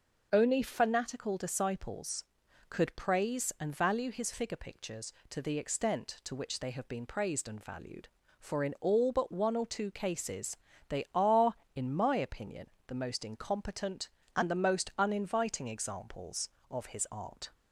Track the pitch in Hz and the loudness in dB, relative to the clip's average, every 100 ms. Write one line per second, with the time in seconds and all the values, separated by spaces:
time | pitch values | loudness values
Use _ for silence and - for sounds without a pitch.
0 | _ _ _ 208 240 262 - - 226 233 | _ _ _ 6 8 6 2 2 4 4
1 | 240 254 220 190 175 - 196 190 - 101 | 0 -6 -4 -2 -2 0 0 0 -6 -8
2 | - - - _ _ - _ - 165 - | -6 -8 -10 _ _ -20 _ 0 0 0
3 | - 185 214 247 - - 151 143 180 220 | 2 2 2 0 -4 -4 -6 2 2 4
4 | 254 240 233 - 233 - - - - 110 | -2 -4 -6 -4 -4 -4 -8 -12 -10 -10
5 | 113 - - - 143 147 - - 226 151 | -10 -14 -8 -4 -2 -2 -2 -2 0 0
6 | 107 - - 135 - - 131 123 - 120 | -4 -12 -8 -6 -6 -4 -4 -6 -6 -8
7 | 120 - 202 143 - 110 - 87 - - | -6 -2 -2 -2 -4 -10 -10 -12 -12 -14
8 | - _ _ _ - 151 143 - 180 214 | -16 _ _ _ -4 0 0 0 4 4
9 | 247 254 - 175 214 233 226 - 202 - | 4 2 0 0 2 2 -2 -4 -4 -2
10 | 196 170 - 98 107 - _ - _ 143 | -2 -2 -4 -6 -6 -10 _ -20 _ -4
11 | - 180 202 220 226 - _ - 127 151 | 0 4 6 8 6 2 _ -4 -2 2
12 | 240 254 131 - 101 - - _ - 127 | 4 2 0 -6 -10 -10 -14 _ -8 -4
13 | 127 - 110 110 - 208 202 - 196 190 | -4 -4 -8 -10 -2 -2 -2 -4 -6 -4
14 | - _ _ - 175 175 190 185 - - | -10 _ _ 0 2 4 4 4 0 2
15 | 202 208 196 226 226 - 123 110 - 95 | 2 2 0 0 0 -2 -6 -6 -6 -6
16 | - - 85 - - _ _ 123 - 107 | -8 -10 -8 -6 -6 _ _ -6 -6 -6
17 | - 107 98 - - _ _ | -4 -4 -8 -10 -14 _ _